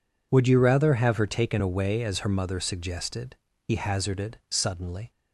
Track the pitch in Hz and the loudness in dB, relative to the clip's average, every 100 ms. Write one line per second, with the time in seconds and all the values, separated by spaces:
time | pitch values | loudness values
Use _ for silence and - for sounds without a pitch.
0 | _ _ _ 131 123 127 123 135 156 120 | _ _ _ 4 6 6 6 4 4 4
1 | 123 110 104 - 117 107 95 92 98 110 | 2 2 -2 0 -2 0 -2 -2 -2 -2
2 | 113 92 101 98 92 92 - 92 87 87 | -4 -4 -2 -2 -2 -4 -4 -6 -8 -6
3 | - 117 127 - _ _ - 113 107 98 | -8 -8 -12 -18 _ _ -4 -4 -2 -2
4 | 98 95 104 - _ - 107 90 90 90 | -2 -4 -8 -10 _ -4 -4 -4 -8 -8
5 | 117 _ _ | -12 _ _